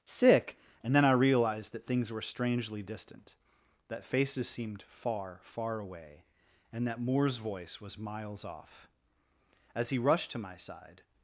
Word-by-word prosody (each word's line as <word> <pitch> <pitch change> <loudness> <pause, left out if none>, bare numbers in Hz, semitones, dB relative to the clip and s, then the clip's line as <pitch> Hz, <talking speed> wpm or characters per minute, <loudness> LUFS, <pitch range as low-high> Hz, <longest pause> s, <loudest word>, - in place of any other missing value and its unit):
"Sick!" - - +6 0.2
and 130 +5 +1
then 145 - +9
I 135 - +8
realized 120 -5 +4
that - - -10
things 125 -3 0
were 110 -1 -6
strangely 120 -4 -2
distant, 105 0 -12 0.5
that - - -8
faces 135 -1 0
seemed 110 -4 -5
far, 95 -7 -6
far 115 -1 -5
away, 85 -7 -13 0.5
and 120 +1 -2
that 115 +1 -5
Moore's 130 +1 +2
voice 100 -5 -8
was 100 0 -11
miles 105 -1 -8
off - - -14 0.9
as 120 0 -1
he 135 - +1
rushed 145 +8 +3
to - - -5
my 95 -5 -9
side. 90 - -12
115 Hz, 155 wpm, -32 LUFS, 105-125 Hz, 0.9 s, then